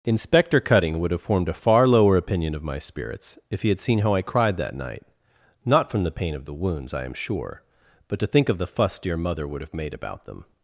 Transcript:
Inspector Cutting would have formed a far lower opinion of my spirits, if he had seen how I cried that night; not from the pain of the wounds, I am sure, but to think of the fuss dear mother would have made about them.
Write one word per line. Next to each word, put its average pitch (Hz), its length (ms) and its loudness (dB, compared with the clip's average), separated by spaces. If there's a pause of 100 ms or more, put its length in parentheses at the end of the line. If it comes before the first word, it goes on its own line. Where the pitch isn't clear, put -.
Inspector 131 580 2
Cutting 82 380 2
would 85 120 0
have 85 100 -2
formed 92 260 0
a 80 60 -4
far 117 340 4
lower 107 300 6
opinion 82 380 0
of 73 80 -10
my 71 160 -6
spirits, - 580 -12 (140)
if 104 100 -6
he 110 80 0
had 98 100 2
seen 113 200 2
how 104 160 2
I 95 80 0
cried 107 340 0
that 62 160 -4
night; 64 300 -10 (600)
not 143 280 2
from 104 120 0
the 82 80 0
pain 82 220 -4
of 69 120 -10
the 73 100 -10
wounds, 76 360 -4
I 65 140 -6
am 64 80 -10
sure, 64 500 -8 (440)
but 101 120 -6
to 104 60 0
think 143 220 2
of 104 80 0
the 90 100 -4
fuss - 320 -2
dear 85 200 -4
mother 82 280 -4
would 71 140 -8
have 80 140 -14
made 78 180 -8
about 50 320 -14
them. 50 220 -18 (180)